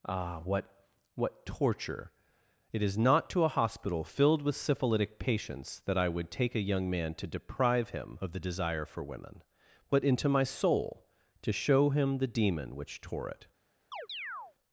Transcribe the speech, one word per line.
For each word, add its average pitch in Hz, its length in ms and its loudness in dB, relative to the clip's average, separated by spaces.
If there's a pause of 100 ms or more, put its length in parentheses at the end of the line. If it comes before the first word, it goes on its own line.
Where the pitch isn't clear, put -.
Ah, 87 380 -4
what 95 440 -4 (260)
what - 320 -4
torture! - 640 -2 (600)
It 107 100 -2
is 101 160 2
not 131 340 4
to 175 120 4
a 156 100 2
hospital 90 520 0
filled 147 400 4
with 143 120 0
syphilitic 113 640 0
patients 82 640 -4
that 95 160 0
I 90 120 2
would 85 220 -2
take 123 240 -2
a 104 120 0
young 92 240 0
man 82 240 0
to - 120 -8
deprive 120 640 -2
him 58 300 -8
of 90 120 -6
the 87 80 -6
desire 82 440 -2
for - 180 -8
women, 57 400 -12 (460)
but 139 160 2
into 139 240 2
my 135 140 4
soul, 131 680 0 (320)
to 107 120 -2
show 143 360 4
him 139 300 0
the 131 80 0
demon 90 480 0
which - 260 -10
tore 67 280 -6
it. - 180 -12 (1300)